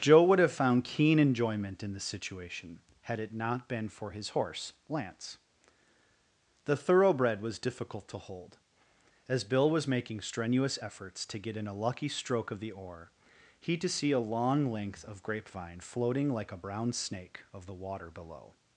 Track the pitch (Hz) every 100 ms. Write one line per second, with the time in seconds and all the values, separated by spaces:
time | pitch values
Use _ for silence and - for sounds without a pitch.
0 | 139 156 175 196 165 - 131 123 120 -
1 | 151 160 143 120 117 107 98 95 104 98
2 | - 101 - 95 90 - 85 85 _ _
3 | - 110 110 110 113 127 - 120 110 -
4 | 104 95 101 151 95 80 - _ - 156
5 | 95 - - - _ _ _ _ _ _
6 | _ _ _ _ _ _ - 143 - 180
7 | 196 143 123 104 113 104 131 - - 107
8 | - 101 - 92 87 - _ _ _ _
9 | _ _ - 127 101 131 147 160 139 127
10 | - 107 - - 113 127 135 - 107 -
11 | 95 - - 110 104 104 104 98 110 123
12 | 143 - - 120 104 104 110 98 95 85
13 | 85 _ _ - - _ - 170 180 -
14 | 147 131 110 117 120 143 139 110 101 98
15 | - 101 - 107 - 95 85 87 - 120
16 | 120 131 143 117 101 92 95 104 120 120
17 | - 95 90 - - 101 92 92 95 95
18 | 87 82 82 73 52 _ _